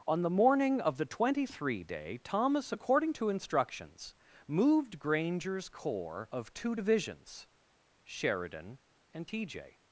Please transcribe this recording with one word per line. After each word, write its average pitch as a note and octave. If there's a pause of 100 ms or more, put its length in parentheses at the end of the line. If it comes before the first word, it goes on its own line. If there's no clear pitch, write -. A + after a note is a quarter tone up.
On E3
the E3+
morning C4+
of D3
the D3+
twenty C4+
three A#2+
day E2
Thomas, C4
according D4
to A3
instructions, - (320)
moved A#3+
Granger's F3
corps F#2+
of B2
two A#3
divisions, G3 (560)
Sheridan F#2 (340)
and E3
T A3
J D2+ (140)